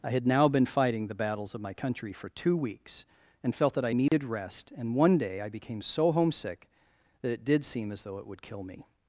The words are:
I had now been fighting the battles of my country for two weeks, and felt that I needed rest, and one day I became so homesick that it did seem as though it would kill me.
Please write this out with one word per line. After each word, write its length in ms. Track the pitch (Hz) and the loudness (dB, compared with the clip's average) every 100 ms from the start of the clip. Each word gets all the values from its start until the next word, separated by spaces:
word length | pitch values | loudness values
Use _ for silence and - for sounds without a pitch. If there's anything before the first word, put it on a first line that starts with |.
I 80 | 131 | 0
had 140 | 127 | 0
now 220 | 123 131 147 | 4 6 6
been 180 | 139 | 6
fighting 420 | 127 - 127 113 107 | 4 4 2 2 -4
the 80 | |
battles 380 | 101 107 107 104 | -2 -2 -2 -6
of 80 | 113 | -8
my 120 | 104 | -10
country 380 | 95 131 120 107 | -6 -4 -4 -6
for 180 | 92 98 | -10 -12
two 280 | - 175 175 | -2 0 0
weeks, 480 | 127 - - - - _ _ _ | -2 -6 -14 -16 -16 _ _ _
and 120 | 127 | -4
felt 180 | - 143 | 2 2
that 120 | - | 2
I 100 | 123 | 0
needed 300 | 120 139 156 | 2 4 2
rest, 480 | 131 110 92 - - 202 | 0 -6 -6 -12 -14 -8
and 200 | 113 123 | -2 4
one 220 | 165 180 | 6 6
day 220 | 104 95 | 2 -4
I 100 | 104 | -8
became 320 | 107 - 110 | -10 -10 -8
so 300 | - - 165 | -4 0 2
homesick 560 | 160 165 - 104 85 _ _ _ _ _ _ | 4 2 0 -8 -10 _ _ _ _ _ _
that 100 | 127 | -4
it 140 | 113 117 | -4 2
did 180 | 147 | 0
seem 280 | 135 123 104 | 0 -6 -6
as 100 | 101 | -8
though 160 | 107 98 | -10 -12
it 100 | 101 | -12
would 140 | 98 | -16
kill 220 | - 104 | -12 -12
me. 200 | 95 95 - _ | -12 -14 -20 _